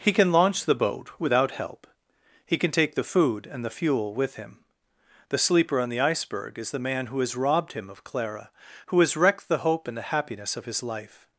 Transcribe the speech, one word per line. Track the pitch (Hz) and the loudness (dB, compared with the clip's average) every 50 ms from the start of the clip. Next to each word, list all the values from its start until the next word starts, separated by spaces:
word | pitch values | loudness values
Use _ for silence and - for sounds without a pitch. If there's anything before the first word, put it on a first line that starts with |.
| - | 2
He | 208 190 | 4 4
can | - 196 180 | 4 4 6
launch | 170 165 180 196 190 - - | 6 6 4 4 2 -2 0
the | - 143 | 0 2
boat | 120 113 104 113 - - - - _ | 2 2 -2 -2 -6 -12 -16 -10 _
without | 175 139 120 127 135 - | -2 2 2 2 2 0
help; | - - 98 - - _ - _ _ _ _ _ _ _ _ _ _ _ _ | -4 -8 -8 -8 -10 _ -20 _ _ _ _ _ _ _ _ _ _ _ _
he | _ 170 | _ 0
can | 143 - 165 | 0 0 0
take | - 170 156 151 - | 2 2 0 2 0
the | - 117 | -4 -4
food | - - 185 165 131 110 104 101 | 0 2 4 4 4 2 -2 -8
and | - - 127 117 | -12 -10 -8 -8
the | 113 | -8
fuel | - - 175 156 139 117 107 104 104 | -6 -2 0 0 0 0 -2 -4 -2
with | 120 135 131 - | -4 -4 -4 -4
him. | - 107 110 110 _ _ _ _ _ _ _ _ _ _ _ _ _ _ _ | -12 -14 -14 -16 _ _ _ _ _ _ _ _ _ _ _ _ _ _ _
The | - | -2
sleeper | - - - 180 170 165 - 147 127 | 0 2 4 4 4 4 4 0 -2
on | 123 120 | 0 -2
the | 120 120 | 0 0
iceberg | 135 156 165 - - - - 101 104 113 110 | 0 0 0 -2 -6 -6 -8 -8 -8 -10 -10
is | 113 113 - | -10 -10 -8
the | - 131 | -6 -6
man | 123 131 131 131 131 | -4 -4 -4 -4 -6
who | 110 131 135 | -4 -2 -2
has | 127 120 117 | -2 -2 -2
robbed | 123 131 139 151 170 160 - - | -2 0 2 2 2 0 -4 -10
him | 113 98 | -10 -10
of | 95 101 - _ | -10 -18 -18 _
Clara | - - 131 113 107 107 104 110 - _ _ - - - - - | -8 -6 -4 -4 -4 -6 -10 -14 -18 _ _ -20 -20 -20 -20 -8
who | - 185 175 | 0 4 4
has | 170 - - 156 | 4 4 4 4
wrecked | 170 190 196 - - _ | 4 4 4 2 -2 _
the | 165 135 | -2 0
hope | - 165 160 160 _ - | 2 0 0 0 _ -8
and | 117 117 | -8 -8
the | |
happiness | 104 - - 151 147 - 113 98 101 - - | -6 -2 -2 -2 -2 -4 -10 -10 -8 -8 -8
of | - 107 | -8 -8
his | 117 107 - | -6 -6 -6
life. | 127 120 113 107 104 101 - - _ _ _ | -6 -6 -8 -8 -10 -14 -20 -20 _ _ _